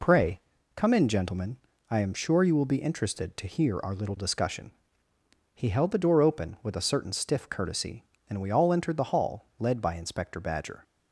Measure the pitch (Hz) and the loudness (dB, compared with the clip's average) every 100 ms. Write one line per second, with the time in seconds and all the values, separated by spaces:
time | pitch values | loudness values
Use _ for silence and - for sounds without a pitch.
0 | - 170 85 95 _ _ _ - 214 240 | 6 6 4 -2 _ _ _ -2 2 4
1 | 127 104 90 92 92 127 _ _ _ 113 | 4 2 0 -4 -6 -8 _ _ _ 0
2 | 98 95 - 165 185 151 135 139 147 170 | 0 -2 0 4 4 2 2 0 -2 -2
3 | 107 - 90 - 95 - 151 92 92 98 | -4 -2 -8 -8 -8 0 0 0 -4 -4
4 | 101 98 98 - 90 - 101 _ _ _ | -4 -4 -4 -2 -2 -4 -14 _ _ _
5 | _ _ _ _ _ - 120 107 175 214 | _ _ _ _ _ -4 -2 0 0 2
6 | 170 160 156 156 80 - 107 - - 143 | 4 6 6 2 -8 -6 -6 -4 -2 -2
7 | - 92 - 139 - - 85 - 87 85 | -4 -8 -2 -4 -4 -6 -4 -4 -6 -10
8 | _ _ _ 101 95 117 175 175 170 156 | _ _ _ -6 0 2 4 2 0 -2
9 | 135 165 95 - _ _ 113 123 87 85 | 0 0 -2 -6 _ _ -2 0 -2 -4
10 | 82 - 87 90 82 78 - - _ _ | -8 -8 -8 -6 -4 -4 -6 -16 _ _
11 | _ | _